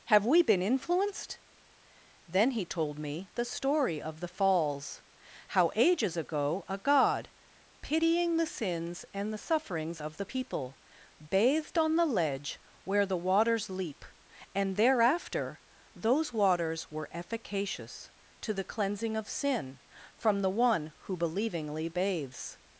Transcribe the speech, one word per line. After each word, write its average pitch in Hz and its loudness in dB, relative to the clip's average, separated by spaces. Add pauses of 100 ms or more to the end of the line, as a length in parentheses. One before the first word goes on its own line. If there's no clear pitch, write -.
"Have 208 6
we 302 6
been 185 4
influenced?" 349 -2 (880)
Then 196 2
he 226 -2
told 151 -2
me 151 -6
the 240 -2
story 269 0
of 156 -8
the 175 -6
Falls, 160 0 (440)
how 175 4
ages 240 2
ago 151 -2
a 190 -4
god, 196 2 (520)
pitying 330 2
the 330 2
sins 175 -4
and 208 -4
the 214 -6
sufferings 170 -2
of 151 -8
the 196 -4
people, 147 -4 (520)
bathed 269 2
on 320 2
the 339 4
ledge 156 -2 (240)
where 202 2
the 185 0
waters 208 2
leap, 185 -6 (500)
and 190 0
thereafter 226 2 (320)
those 247 0
waters 175 0
were 151 -6
efficacious - -6 (320)
to 226 -4
the 185 -2
cleansing 208 -2
of 214 -6
sin 160 -2 (340)
from 202 2
the 190 2
one 196 2 (120)
who 190 -4
believingly 160 -2
bathes. 170 -4 (220)